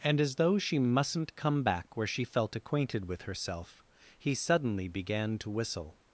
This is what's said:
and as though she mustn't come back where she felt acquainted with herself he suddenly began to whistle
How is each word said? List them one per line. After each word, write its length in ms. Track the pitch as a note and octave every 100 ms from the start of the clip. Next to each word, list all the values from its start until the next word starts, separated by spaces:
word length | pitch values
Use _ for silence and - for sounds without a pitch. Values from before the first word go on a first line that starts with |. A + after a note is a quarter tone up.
and 160 | D3 D3
as 160 | D3
though 220 | B2+ E3 G3+
she 220 | - D3+
mustn't 560 | B2 B2+ C#3+ E3+ D#3+
come 280 | - D3+ D3
back 340 | A#2+ F2 - -
where 100 | G#2+
she 180 | -
felt 320 | B2 B2 A2 A2+
acquainted 520 | - D3 C3+ A2+ F2+
with 140 | F2
herself 640 | - F2+ - E2+ E2+ - _ _ - -
he 160 | C#3+
suddenly 540 | C3 - E3+ C3 G2 F#2
began 500 | F#2 F2+ G#2+ G#2+ A2
to 100 | A2
whistle 500 | G#2 A2+ F#2 D#2 - _